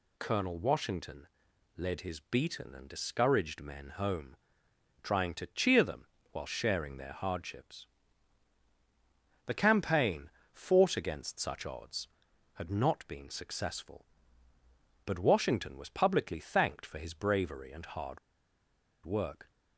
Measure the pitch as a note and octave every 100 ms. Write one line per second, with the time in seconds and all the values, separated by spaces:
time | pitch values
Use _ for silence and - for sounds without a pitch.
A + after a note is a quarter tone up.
0 | _ _ - G#2+ F#2 E2+ G#2+ D3+ - F2+
1 | - C#2+ D2 _ _ _ _ - F2+ F2
2 | F2+ D#2+ _ B2 D#3+ - - C2+ C2+ -
3 | - - B2+ B2+ D#2 - D2 C#2+ C#2 D#2+
4 | G2+ F2+ C2+ C2 _ _ _ _ _ _
5 | - G2 F2+ E2 F2 - B3+ B3+ A2+ B1
6 | - _ _ - C#2+ - A2+ F#2 D2 C2+
7 | C2+ C#2 F#2+ F2+ - - - - - _
8 | _ _ _ _ _ _ _ _ _ _
9 | _ _ _ _ - - G#3 A3 - D#3
10 | A#2 D#2 C#2+ _ _ - - F#3 F#3 -
11 | F2+ D2+ - - - C2+ D2+ B1 A1+ -
12 | - _ _ _ _ - E2 G2+ C#3 -
13 | - C#2+ C#2 - - - F#2 - - -
14 | _ _ _ _ _ _ _ _ _ _
15 | - F2 G2+ G#3+ - A#2+ D2 C2+ C#2 -
16 | F#3+ F#3 - E2 - G3 E3 - - D#2
17 | E2 D#2+ G2+ G2+ F2 C#2 C2 D2 - -
18 | C#2 - _ _ _ _ _ _ _ _
19 | D#2+ G#2 E2 C#2+ - _ _